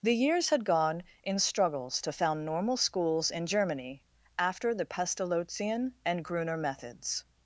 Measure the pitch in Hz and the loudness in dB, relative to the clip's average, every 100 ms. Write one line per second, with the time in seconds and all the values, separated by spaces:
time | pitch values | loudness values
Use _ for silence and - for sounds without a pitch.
0 | 214 233 269 349 330 294 208 165 156 170 | 4 4 4 4 2 0 4 4 4 0
1 | - - - 196 - - 180 143 123 - | -8 -12 -4 0 0 2 2 2 -4 -4
2 | - - 165 156 156 160 214 254 - 190 | -4 0 0 0 -2 -2 0 0 0 2
3 | 170 160 160 170 170 202 190 139 127 139 | 2 2 0 -4 -2 0 0 -2 -8 -14
4 | _ _ _ - 180 185 240 220 - - | _ _ _ -2 -2 0 -2 0 -2 -2
5 | 180 - 185 170 175 - 208 233 254 - | -2 -2 0 0 -2 -4 -2 -2 -2 -4
6 | 170 175 151 170 165 165 147 135 120 - | -2 -2 -2 -2 -2 -2 -2 -4 -12 -10
7 | - - - _ | -6 -6 -8 _